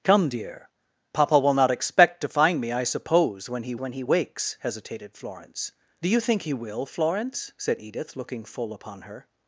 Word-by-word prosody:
"Come, 195 -5 +6
dear!" 120 -4 -9 0.4
"Papa 150 0 +5
will 140 0 +4
not 135 -1 +5
expect 175 +7 +5
to - - -2
find 155 +3 +4
me, 120 -1 -3
I 125 +1 -1
suppose, 125 - +1
when 125 -1 -5
he 125 0 -6
when 130 -1 -6
he 130 0 -7
wakes," 125 - 0
hesitated - - -8
Florence. - - -8 0.3
"Do 175 - 0
you 235 +5 +4
think 230 -3 +1
he 155 - -4
will, 115 -2 -5
Florence?" 195 - -2
said - - -2
Edith, 110 +9 -9
looking 125 -3 -8
full 110 0 -7
upon 100 -2 -13
her. - - -15
135 Hz, 190 wpm, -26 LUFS, 120-170 Hz, 0.4 s, Come